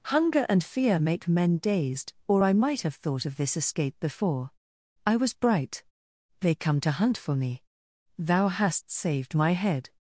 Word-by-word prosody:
"Hunger 300 -1 +3
and 190 -4 +4
fear 225 0 +1
make 160 +3 -1
men 175 0 +3
dazed, 155 -9 -2
or 200 -1 +4
I 195 0 +5
might 260 +5 +2
have 155 -5 -4
thought 135 -1 -4
of 135 -2 -6
this 145 +1 -1
escape 150 -2 -1
before. 150 -5 -3 0.5
I 215 +2 +4
was 255 -1 +1
bright. 220 - 0 0.6
They 170 -4 +2
come 150 -2 0
to 155 - +1
hunt 215 +9 +1
for 145 - -4
me. 130 -1 -3 0.6
Thou 180 +4 +3
hast 195 -3 -1
saved 140 -5 -3
my 155 +2 +4
head." 180 -8 -1
170 Hz, 170 wpm, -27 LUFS, 145-205 Hz, 0.6 s, I